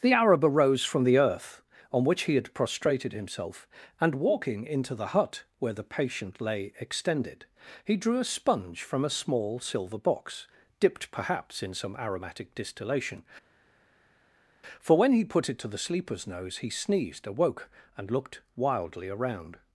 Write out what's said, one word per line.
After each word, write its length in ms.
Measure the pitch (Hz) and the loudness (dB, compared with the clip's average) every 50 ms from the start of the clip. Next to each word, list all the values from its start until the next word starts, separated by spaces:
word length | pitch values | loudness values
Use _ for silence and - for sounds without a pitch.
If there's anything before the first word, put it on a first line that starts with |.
The 120 | - 247 254 | 4 4 4
Arab 300 | 233 226 214 180 147 151 | 6 8 8 8 8 6
arose 400 | 151 139 151 143 135 135 127 - | 4 6 6 6 6 6 4 0
from 200 | - - 147 127 | 0 2 4 6
the 160 | 127 123 135 | 6 8 8
earth, 420 | 143 117 90 85 - - - - _ _ _ - - _ - | 6 4 2 -2 -8 -16 -18 -20 _ _ _ -20 -10 _ 0
on 100 | 123 127 | 2 4
which 200 | 143 180 - - | 4 2 2 0
he 100 | - 151 | 2 2
had 220 | 131 113 - _ | 2 0 -2 _
prostrated 580 | - 127 117 - - - 156 139 127 - 123 - | -2 -2 -2 -2 0 2 2 2 2 -2 -6 -6
himself, 560 | 107 101 95 - - 90 82 85 - - _ - - - - _ _ | -6 -8 -8 -8 -8 -8 -8 -10 -14 -20 _ -20 -20 -20 -20 _ _
and 160 | 160 165 139 | 2 2 2
walking 500 | 135 147 185 208 - - 139 110 101 117 | 2 0 0 0 0 -2 -4 -4 -4 -6
into 300 | 151 151 135 123 - 135 | -4 -4 -4 -4 -4 -6
the 180 | 104 104 101 - | -6 -6 0 2
hut 300 | 196 170 - - - - _ _ _ | 2 2 2 -6 -18 -18 _ _ _
where 140 | 135 117 107 | -4 -4 -4
the 100 | 113 104 | -6 -10
patient 580 | _ - - 143 123 - - 107 95 - - | _ -2 -2 -2 -2 -2 -8 -10 -10 -10 -6
lay 320 | 113 110 110 101 95 - _ - | -4 -4 -4 -4 -6 -10 _ -12
extended, 680 | 120 - - - - 180 165 147 113 82 - _ - _ _ _ - - - - _ | -10 -6 -6 -2 -2 0 0 0 -2 -6 -8 _ -20 _ _ _ -20 -20 -20 -12 _
he 120 | - 214 | -2 -2
drew 220 | 190 - 226 240 254 | 0 2 0 0 0
a 40 | 240 | -2
sponge 580 | - - - _ 285 220 117 92 90 85 - | -2 -6 0 _ 2 2 2 -2 -8 -12 -14
from 240 | - - - 131 143 | -8 -4 -2 0 0
a 60 | 147 | 0
small 480 | - - - - 139 120 104 104 113 123 | -2 -4 -2 0 0 0 0 -2 -4 -6
silver 400 | - - - 110 95 92 110 107 | -6 -4 -4 -4 -4 -4 -8 -2
box, 480 | _ 180 151 - _ - - - - _ _ _ _ _ _ _ | _ 0 0 0 _ -14 -14 -14 -16 _ _ _ _ _ _ _
dipped 320 | - 190 - - - - | 2 2 2 0 -14 -8
perhaps 500 | - - - - 180 - - _ - - | -8 -6 -2 -2 -2 -4 -4 _ -10 -8
in 140 | - 92 92 | -8 -8 -8
some 200 | - - 98 98 | -8 -8 -8 -8
aromatic 580 | - 120 107 98 90 92 87 - - 104 - _ | -6 -4 -4 -4 -4 -6 -10 -12 -12 -14 -12 _
distillation, 680 | - 104 - - - 104 107 143 139 - - - - - _ - - _ _ _ _ _ _ _ _ _ _ _ _ _ _ _ _ _ _ _ _ _ _ _ _ - - - - | -10 -10 -10 -10 -8 -4 -2 -2 -2 -2 -4 -10 -12 -16 _ -20 -20 _ _ _ _ _ _ _ _ _ _ _ _ _ _ _ _ _ _ _ _ _ _ _ _ -20 -20 -20 -12
for 180 | - - 160 | 6 6 8
when 160 | 160 226 277 262 | 8 8 6 6
he 100 | 226 208 | 4 2
put 260 | - - 170 - - | 2 0 0 0 0
it 80 | 131 | -6
to 100 | - - | -6 -8
the 140 | 113 104 101 | -8 -8 -8
sleeper's 460 | - - 175 185 175 - 117 92 - | -6 -4 -4 -4 -2 -4 -8 -8 -8
nose, 300 | 104 87 87 95 92 - | -10 -10 -8 -8 -8 -8
he 120 | - - 113 | -8 -8 -8
sneezed, 560 | - - - - 202 190 131 87 - - - | -6 -6 -2 0 0 0 0 -4 -8 -10 -12
awoke, 460 | 104 98 143 175 156 - - - _ _ - - _ _ | -8 0 2 0 0 0 -4 -14 _ _ -20 -20 _ _
and 140 | - 101 95 | -12 -6 -2
looked 300 | 117 135 135 - - - _ _ _ | -2 -2 -2 -4 -18 -20 _ _ _
wildly 540 | 123 123 139 131 104 85 80 - 87 90 | -2 0 0 0 0 -4 -6 -8 -10 -8
around. 500 | 95 98 107 127 127 113 90 80 82 85 - _ _ | -8 -4 -4 -4 -4 -4 -6 -10 -14 -18 -20 _ _